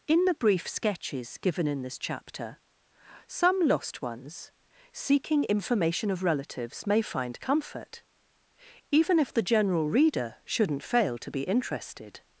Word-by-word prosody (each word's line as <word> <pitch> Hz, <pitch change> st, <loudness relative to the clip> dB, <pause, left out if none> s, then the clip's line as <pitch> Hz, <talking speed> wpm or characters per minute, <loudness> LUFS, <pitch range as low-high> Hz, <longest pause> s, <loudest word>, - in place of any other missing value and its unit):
In 330 Hz, +4 st, +5 dB
the 365 Hz, -, +4 dB
brief 210 Hz, -, +2 dB
sketches 145 Hz, -, -4 dB
given 175 Hz, -4 st, 0 dB
in 140 Hz, -3 st, -2 dB
this 130 Hz, 0 st, -8 dB
chapter, -, -, -7 dB, 0.7 s
some 360 Hz, -1 st, +3 dB
lost -, -, 0 dB
ones, 130 Hz, +6 st, -9 dB, 0.4 s
seeking 285 Hz, -, +1 dB
information 205 Hz, -3 st, 0 dB
of 190 Hz, -1 st, -2 dB
relatives, 140 Hz, -, -3 dB
may 210 Hz, +2 st, +4 dB
find 125 Hz, -, -5 dB
comfort, 290 Hz, +3 st, -3 dB, 0.9 s
even 325 Hz, +3 st, +5 dB
if 295 Hz, -, +1 dB
the 230 Hz, -, +1 dB
general 185 Hz, -7 st, +2 dB
reader 240 Hz, -, +2 dB
shouldn't 150 Hz, -11 st, 0 dB
fail 215 Hz, -, +1 dB
to -, -, -9 dB
be 135 Hz, -, -4 dB
interested. 215 Hz, -, -4 dB
200 Hz, 135 wpm, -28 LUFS, -, 0.9 s, In